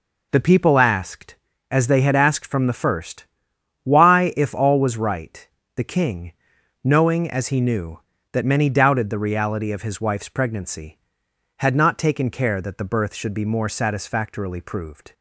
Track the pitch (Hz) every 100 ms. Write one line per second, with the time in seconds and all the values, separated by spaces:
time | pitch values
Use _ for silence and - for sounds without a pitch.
0 | _ _ _ 139 156 180 170 139 123 98
1 | - - - - _ _ _ 135 120 135
2 | 139 135 143 147 - 139 127 120 147 87
3 | - - _ _ _ _ _ _ - 143
4 | 175 180 180 143 143 - 139 143 135 113
5 | 110 90 78 - - _ _ - 120 180
6 | 160 87 87 _ _ _ _ _ 131 147
7 | 165 170 170 131 120 135 123 110 82 80
8 | _ _ _ 123 123 139 147 127 135 131
9 | 104 104 104 107 107 107 107 101 113 95
10 | 110 104 - - 131 110 87 - 78 _
11 | _ _ _ _ _ _ 135 131 160 -
12 | 160 143 127 - 123 98 95 - 98 113
13 | 104 - 113 101 107 113 107 - 110 104
14 | - 113 110 - 95 90 - 101 80 76
15 | - _